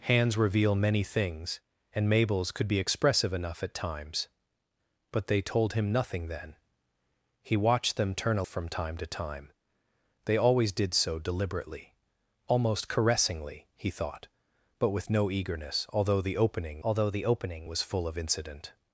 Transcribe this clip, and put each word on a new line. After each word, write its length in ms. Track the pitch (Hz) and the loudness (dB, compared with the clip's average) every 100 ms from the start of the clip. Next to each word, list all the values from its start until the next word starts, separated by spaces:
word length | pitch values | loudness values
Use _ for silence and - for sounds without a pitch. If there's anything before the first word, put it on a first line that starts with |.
Hands 340 | - 120 120 | 4 4 4
reveal 380 | 107 107 104 107 | 2 2 4 4
many 300 | 101 104 107 | 4 4 2
things, 560 | 95 113 95 80 85 - _ _ _ | 0 0 -2 -4 -8 -10 _ _ _
and 160 | 110 107 | 0 4
Mabel's 420 | 110 107 98 90 | 4 4 2 0
could 160 | - 104 | -2 0
be 120 | 101 | 2
expressive 540 | 92 - 147 - 101 | 0 2 4 4 0
enough 300 | 90 87 82 | -2 -4 -6
at 100 | 90 | -6
times 540 | - 87 76 76 78 - _ _ _ _ _ _ _ _ | -4 -6 -6 -6 -6 -8 _ _ _ _ _ _ _ _
but 140 | 113 - | -4 0
they 140 | 104 | 0
told 320 | - 117 110 | 2 2 2
him 180 | 113 104 | 2 0
nothing 380 | 117 117 92 82 | 0 -2 -6 -6
then; 260 | 78 78 76 _ _ _ _ _ _ _ _ | -8 -10 -18 _ _ _ _ _ _ _ _
he 160 | - 107 | -2 2
watched 400 | 107 120 - - | 4 4 0 0
them 180 | 98 | 0
turn 220 | 92 113 104 | 0 0 0
a 80 | |
from 260 | 92 - 82 | 0 -4 -6
time 280 | - 80 85 | -6 -6 -6
to 100 | 87 | -8
time, 420 | - 80 71 71 _ _ _ _ _ _ _ - | -6 -8 -8 -14 _ _ _ _ _ _ _ 0
they 120 | 107 | 4
always 340 | 120 127 110 | 4 4 2
did 220 | 95 98 | 0 0
so 240 | - - 80 | 0 0 -2
deliberately, 800 | 80 90 98 90 78 78 - _ _ _ _ _ - | -2 -2 -2 -4 -6 -14 -14 _ _ _ _ _ 0
almost 420 | 123 117 107 - | 2 2 0 0
caressingly, 760 | - 113 117 - 82 73 76 _ _ | 2 2 2 0 -2 -8 -12 _ _
he 140 | 98 | -6
thought, 380 | - 76 - - _ _ _ _ _ | -4 -8 -8 -18 _ _ _ _ _
but 140 | 113 | 0
with 180 | 98 - | 0 0
no 220 | 110 101 | 2 2
eagerness 560 | 98 90 82 73 - - | 0 -2 -6 -4 -6 -2
although 320 | 107 101 98 | 0 2 2
the 160 | 95 95 | 0 2
opening 460 | 110 - 80 76 | 2 2 -8 -4
although 300 | 110 110 104 | -2 0 0
the 140 | 101 | 0
opening 440 | 107 120 92 82 82 | 0 0 -2 -8 -6
was 160 | 82 | -6
full 240 | - 95 85 | -2 -2 -2
of 100 | 80 | -4
incident. 540 | 80 - 78 73 - _ _ | -4 -4 -6 -14 -16 _ _